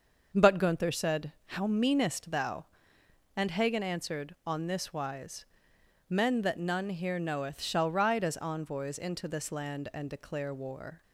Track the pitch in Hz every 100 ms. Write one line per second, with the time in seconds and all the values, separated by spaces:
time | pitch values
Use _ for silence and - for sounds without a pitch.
0 | _ _ _ 196 196 190 180 165 170 -
1 | 165 156 151 - - - 208 214 247 277
2 | 196 - - 160 131 82 - _ _ _
3 | _ _ _ - 196 175 226 220 190 175
4 | - 156 143 175 - 156 165 185 - 160
5 | 135 135 123 - - _ _ _ _ _
6 | _ 185 240 240 196 - 175 180 196 175
7 | 185 180 165 143 139 143 - 170 160 180
8 | 214 226 180 151 165 156 156 139 139 147
9 | 180 175 160 156 - 151 143 143 143 151
10 | 143 139 - 151 143 135 131 131 - 165
11 | _